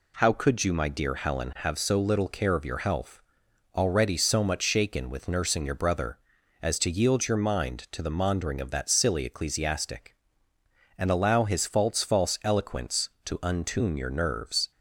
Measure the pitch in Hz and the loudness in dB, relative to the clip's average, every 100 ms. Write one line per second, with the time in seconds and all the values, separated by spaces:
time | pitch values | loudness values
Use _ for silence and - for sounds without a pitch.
0 | _ - 117 113 139 120 98 85 76 67 | _ 2 4 6 2 2 0 2 0 -2
1 | 69 65 78 67 64 - 87 76 - 101 | -4 -2 -2 -2 -6 -4 -4 -4 0 2
2 | 101 104 95 - 101 82 71 64 101 76 | 2 2 0 -2 0 0 -2 -4 -2 -2
3 | - - _ _ _ _ _ - 92 95 | -6 -18 _ _ _ _ _ -2 2 4
4 | 110 82 - 113 101 90 - 110 104 71 | 2 2 2 2 2 0 0 0 0 -2
5 | 64 67 - 87 85 85 71 69 85 82 | -6 -8 -2 -2 0 -2 -2 0 0 0
6 | 60 - _ _ _ _ 82 - 92 85 | -4 -8 _ _ _ _ -4 0 -2 2
7 | 120 131 - 110 107 101 65 62 - - | 2 2 0 0 2 0 -2 -6 -10 -6
8 | 80 80 95 98 82 67 65 71 - - | -4 0 2 2 0 -4 -4 -4 0 2
9 | 123 80 62 - 78 - 76 76 - - | 2 0 -4 -6 -6 -2 -2 -2 -6 -10
10 | - _ _ _ _ _ _ _ _ - | -14 _ _ _ _ _ _ _ _ -2
11 | 92 90 101 117 107 87 - 107 110 - | 2 4 4 4 2 0 2 2 2 0
12 | - 101 87 - 107 104 - 65 60 - | 0 2 2 -2 2 0 0 -8 -4 -4
13 | - _ - - 87 87 82 - 104 73 | -4 _ -8 -4 -2 -2 -2 0 0 -2
14 | 65 67 82 57 57 - - _ | -2 0 -2 -2 -4 -4 -4 _